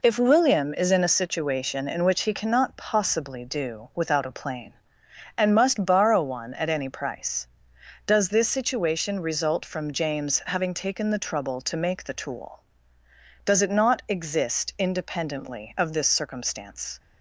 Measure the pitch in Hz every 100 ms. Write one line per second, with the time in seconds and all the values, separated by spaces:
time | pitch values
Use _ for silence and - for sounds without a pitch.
0 | 233 220 240 311 320 175 143 151 180 185
1 | 180 - 180 - 147 131 127 135 143 175
2 | 175 180 - 202 220 240 269 - - 214
3 | - 165 139 131 123 147 131 110 120 -
4 | 165 147 127 - 143 127 107 - _ _
5 | _ - - - 214 208 262 240 185 185
6 | 214 214 143 123 117 131 160 156 135 -
7 | 139 - - - - _ _ _ - -
8 | - 214 185 214 226 269 254 233 165 165
9 | - 196 165 156 156 165 - 160 151 143
10 | 156 151 147 - - 185 185 175 190 196
11 | 214 208 - 151 135 127 - 160 170 185
12 | - - - 117 - - _ _ _ _
13 | _ _ - - - 196 190 202 226 233
14 | - 190 160 156 120 - - - 185 185
15 | - 175 160 139 135 120 107 - 170 156
16 | 143 - 151 127 - - 101 - - -
17 | _ _